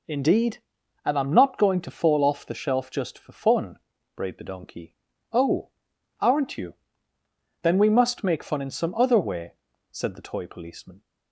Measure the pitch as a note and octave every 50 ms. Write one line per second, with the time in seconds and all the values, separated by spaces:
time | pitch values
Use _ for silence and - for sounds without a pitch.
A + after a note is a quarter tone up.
0 | _ - D#3 C#3+ C3+ D#3 G3 A3+ A#3 A#3+ - - _ _ _ _ _ _ _ _
1 | _ D3+ D3 C#3+ C3+ C3+ D3 A3 C#4 C4 - - G#3+ G3 F#3 F3+ F3+ - - -
2 | - D#3+ D3+ D3 C#3+ C#3+ C#3+ - - - A#2 - - D3 C3 C3 B2+ - - C#3+
3 | B2 - - - _ - - - - G#3+ B3 G#3 A2+ F#2 - _ _ _ _ _
4 | _ _ _ - G2 F#2 F2+ - F2+ F#2+ F#2+ F#2 F2+ - _ F2 E2+ - _ _
5 | _ _ _ _ _ _ - A#3 C4+ C4 D#3 F#2 - _ _ _ _ _ _ _
6 | _ _ _ _ F#3+ A3+ C4+ D4+ C#4 - - - F#2 E2+ - _ _ _ _ _
7 | _ _ _ _ _ _ _ _ _ _ _ _ - E3 F3+ F#3+ G#3 G#3+ G#3+ A#3+
8 | B3 A#3 - - - F#3+ E3 D3+ - - D#3 C#3+ C#3 C3+ - - E3 E3+ - -
9 | B3+ B3 B3 G#3 C3 G#2 F#2 E2+ E2+ E2+ _ _ _ _ _ _ _ _ - -
10 | - A2 F2+ F2+ - - - G2+ F2+ F2 - - E2+ E2+ - - - F2+ F2+ G2
11 | _ _ _ _ _ _